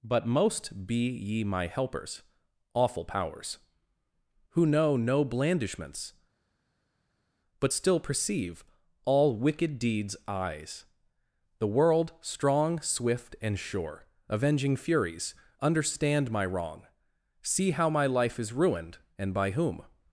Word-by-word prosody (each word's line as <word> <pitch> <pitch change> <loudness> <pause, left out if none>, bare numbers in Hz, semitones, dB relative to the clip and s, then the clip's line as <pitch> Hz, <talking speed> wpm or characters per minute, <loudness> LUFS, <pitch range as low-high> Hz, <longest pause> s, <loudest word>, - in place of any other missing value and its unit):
But 120 +1 +1
most 120 - +1
be 120 +3 +1
ye 110 -2 -3
my 90 -4 -2
helpers, 130 +9 -5 0.5
awful - - +1
Powers, - - -5 0.9
Who 170 0 +4
know 150 -2 +4
no 130 +5 +3
blandishments, 135 - -2 1.5
but 135 -1 +2
still 180 +1 +4
perceive 115 - -2 0.4
All 140 -1 +5
wicked 150 +4 0
deeds 110 -4 -1
eyes' 90 -6 -6 0.7
the 110 - 0
world, 165 +7 +4
strong, 155 +2 +1
swift, 120 -2 -1
and 105 -3 -3
sure, - - -6 0.2
Avenging 140 +4 +2
Furies, 130 - -1 0.3
understand 150 -3 +2
my 105 -3 0
wrong, 90 -2 -5 0.6
See 190 0 +3
how 165 0 +2
my 150 -3 +3
life 125 -2 +1
is 115 -1 -4
ruined, 120 - 0 0.2
and 95 -1 -4
by 100 0 +1
whom. - - -2
130 Hz, 115 wpm, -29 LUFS, 105-150 Hz, 1.5 s, All